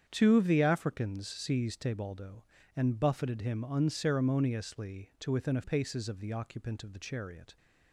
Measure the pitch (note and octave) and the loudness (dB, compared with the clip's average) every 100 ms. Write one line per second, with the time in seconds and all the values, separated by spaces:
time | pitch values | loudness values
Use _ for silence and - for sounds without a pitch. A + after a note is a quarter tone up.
0 | _ - G#3+ A3+ F3+ D#3 D3 E3 D3 - | _ 6 8 8 6 4 6 4 -2 -4
1 | A2 G2 G2 - - C3 A#2 - B2+ G#2+ | -4 -4 -8 -10 -2 0 0 -4 -6 -4
2 | G2+ F#2+ F#2+ G#2 _ _ _ - B2+ A2 | -6 -8 -12 -16 _ _ _ 0 0 4
3 | C#3+ C3+ C3 A#2 A2+ A2+ B2 C#3 D3+ - | 0 2 -4 -2 -4 -4 -2 0 0 2
4 | D#3 C#3 C3 C#3 C3+ A2+ - - G2+ F#2+ | 0 2 2 2 2 -2 -6 -10 -10 -10
5 | F#2+ _ - C3 D3 B2+ - D3 C3+ B2+ | -16 _ -2 -2 0 -2 0 -2 -2 -6
6 | A2 F#2+ G#2 A2+ A#2+ A2+ A#2 A2 G#2+ F#2+ | -6 -8 -6 -6 -8 -10 -8 -8 -10 -14
7 | - C3 F#2+ E2+ E2 - _ _ _ | -8 -8 -8 -14 -20 -20 _ _ _